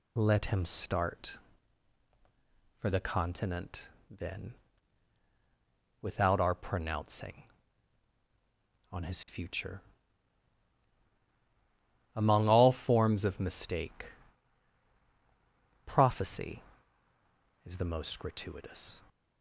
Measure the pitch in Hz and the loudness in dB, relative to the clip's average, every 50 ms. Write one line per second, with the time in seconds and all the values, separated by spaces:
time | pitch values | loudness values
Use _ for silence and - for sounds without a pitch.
0 | _ _ _ 117 107 107 107 104 - - 110 95 90 - - - - - 98 87 | _ _ _ 2 4 4 4 4 2 0 -2 0 2 2 2 2 2 0 -2 -2
1 | 85 87 - - - - - - _ _ _ _ _ _ _ _ _ _ _ _ | -2 -2 -4 -8 -14 -14 -14 -14 _ _ _ _ _ _ _ _ _ _ _ _
2 | _ _ _ _ _ _ _ _ _ _ _ _ _ _ _ _ - 104 90 95 | _ _ _ _ _ _ _ _ _ _ _ _ _ _ _ _ -4 -2 -2 -2
3 | - - - 98 85 87 87 - 113 95 87 87 95 - - - - - - _ | -4 -2 -2 -2 -2 -2 -4 -4 -4 -4 -4 -6 -8 -10 -12 -14 -14 -14 -20 _
4 | _ _ 101 - - 87 87 - - - 120 - _ _ _ _ _ _ _ _ | _ _ -14 -10 -10 -10 -10 -10 -12 -14 -14 -18 _ _ _ _ _ _ _ _
5 | _ _ _ _ _ _ _ _ _ _ _ _ _ _ _ _ _ _ _ _ | _ _ _ _ _ _ _ _ _ _ _ _ _ _ _ _ _ _ _ _
6 | - 101 - - 101 92 95 95 90 90 90 - - - - 87 80 80 80 76 | -8 -8 0 2 4 4 4 4 2 0 0 -2 -6 -6 -6 -4 -4 -4 -6 -6
7 | - - - - - - - - - - _ _ _ _ _ _ _ _ _ _ | -4 -4 -4 -4 -4 -6 -14 -18 -20 -20 _ _ _ _ _ _ _ _ _ _
8 | _ _ _ _ _ _ _ _ _ _ _ _ _ _ _ _ _ _ - 92 | _ _ _ _ _ _ _ _ _ _ _ _ _ _ _ _ _ _ -10 -8
9 | 82 80 92 - - - - - 87 85 - - - - 92 95 _ - _ _ | -6 -2 -4 -4 -4 -4 -10 -10 -10 -6 -8 -8 -8 -8 -14 -14 _ -20 _ _
10 | _ _ _ _ _ _ _ _ _ _ _ _ _ _ _ _ _ _ _ _ | _ _ _ _ _ _ _ _ _ _ _ _ _ _ _ _ _ _ _ _
11 | _ _ _ _ _ _ _ _ _ _ _ _ _ _ _ _ _ _ _ _ | _ _ _ _ _ _ _ _ _ _ _ _ _ _ _ _ _ _ _ _
12 | _ _ _ 110 107 110 107 107 107 107 110 117 123 127 127 - - - 120 113 | _ _ _ 2 4 6 6 6 6 6 8 8 8 8 6 2 0 2 4 4
13 | 110 110 107 101 101 101 92 - 95 87 - - - - 92 82 78 - - - | 4 4 2 2 0 -2 -2 -2 -2 0 0 -2 -2 -2 -4 -6 -6 -8 -12 -16
14 | - - - - - - _ _ _ _ _ _ _ _ _ _ _ _ _ _ | -18 -18 -18 -20 -20 -20 _ _ _ _ _ _ _ _ _ _ _ _ _ _
15 | _ _ _ _ _ _ _ _ _ _ _ _ _ _ _ _ _ - - - | _ _ _ _ _ _ _ _ _ _ _ _ _ _ _ _ _ -2 4 4
16 | 135 123 - - 98 - - - - 78 98 113 - - - _ _ _ _ _ | 4 4 4 -2 -4 -4 -2 -4 -6 -10 -12 -14 -18 -20 -20 _ _ _ _ _
17 | _ _ _ _ _ _ _ _ _ _ _ _ _ 90 90 90 92 85 85 80 | _ _ _ _ _ _ _ _ _ _ _ _ _ -14 -8 -6 -4 -4 -4 -4
18 | 76 - - - - 90 - - - - - - - - - - - - - - | -6 -8 -10 -10 -10 -8 -8 -8 -10 -8 -12 -14 -16 -12 -8 -6 -6 -6 -8 -12
19 | - - _ _ _ _ _ _ | -20 -20 _ _ _ _ _ _